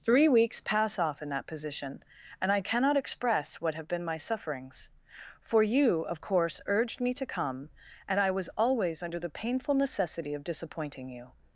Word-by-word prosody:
Three 260 Hz, +7 st, +7 dB
weeks 230 Hz, -5 st, +5 dB
pass 215 Hz, 0 st, +1 dB
off 155 Hz, -5 st, -1 dB
in 150 Hz, -, -7 dB
that 140 Hz, -1 st, -3 dB
position, 150 Hz, -3 st, -6 dB, 0.4 s
and 190 Hz, -, +2 dB
I 200 Hz, 0 st, +3 dB
cannot 260 Hz, +8 st, +2 dB
express 240 Hz, -, 0 dB
what 160 Hz, -2 st, -1 dB
have 160 Hz, -1 st, -9 dB
been 175 Hz, 0 st, -3 dB
my 165 Hz, -1 st, -3 dB
sufferings, 150 Hz, -, -4 dB, 0.5 s
for 225 Hz, -1 st, +3 dB
you, 225 Hz, -, +4 dB
of 170 Hz, -2 st, -6 dB
course, 170 Hz, -4 st, +1 dB
urged 225 Hz, +5 st, +1 dB
me 250 Hz, 0 st, +1 dB
to 270 Hz, 0 st, -2 dB
come, 135 Hz, -, -4 dB, 0.4 s
and 195 Hz, 0 st, +1 dB
I 195 Hz, -1 st, +4 dB
was 190 Hz, -2 st, -2 dB
always 215 Hz, -9 st, +2 dB
under 175 Hz, 0 st, -4 dB
the 175 Hz, 0 st, -5 dB
painful 255 Hz, -, -2 dB
necessity 185 Hz, -, +1 dB
of 145 Hz, -1 st, -6 dB
disappointing 150 Hz, -5 st, -5 dB
you. 125 Hz, 0 st, -14 dB
175 Hz, 180 wpm, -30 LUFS, 155-230 Hz, 0.5 s, Three